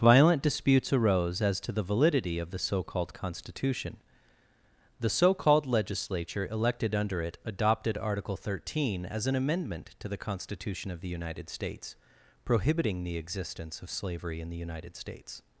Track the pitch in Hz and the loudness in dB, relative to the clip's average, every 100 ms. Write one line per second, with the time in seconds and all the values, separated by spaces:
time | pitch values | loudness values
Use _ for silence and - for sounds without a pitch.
0 | 113 123 156 151 151 - - 135 - 131 | 10 10 8 6 0 0 4 4 4 2
1 | 110 95 87 92 104 95 - 104 92 104 | 4 4 2 2 0 0 -2 -4 0 4
2 | 156 147 90 85 85 90 - 95 - 92 | 4 4 0 -4 -4 -6 -2 -2 -2 -4
3 | 87 - 95 85 - - 135 123 - - | -4 -4 -6 -6 -12 -4 -4 -2 -6 -10
4 | _ _ _ _ _ _ _ _ _ _ | _ _ _ _ _ _ _ _ _ _
5 | 117 - 180 190 156 151 143 120 101 95 | -2 4 4 6 4 4 4 0 2 -6
6 | - 90 85 104 98 107 117 - 110 104 | -4 -4 -2 -4 -4 0 0 2 0 0
7 | 104 90 82 - 113 98 107 113 117 104 | 0 -2 -2 -6 -10 0 2 2 0 -2
8 | 107 101 - 95 - 98 - 156 135 95 | -2 -2 -4 -4 -4 -4 -4 -2 0 -2
9 | 92 110 117 131 135 175 143 82 - - | -4 -4 0 0 0 -2 -2 -6 -8 -12
10 | 98 98 - 95 - 98 - 92 - 85 | -8 -6 -4 -6 -6 -8 -6 -6 -6 -6
11 | 90 87 82 82 85 - 92 - - - | -6 -4 -6 -8 -10 -6 -6 -6 -14 -16
12 | _ _ _ _ - 117 117 160 123 90 | _ _ _ _ 0 2 2 2 0 -2
13 | 87 85 80 95 90 - 82 - 92 - | -2 -4 -4 -6 -6 -8 -10 -10 -10 -6
14 | 95 85 87 82 82 85 85 82 85 - | -4 -4 -4 -6 -6 -6 -6 -8 -10 -12
15 | - 92 - - _ _ | -12 -12 -14 -16 _ _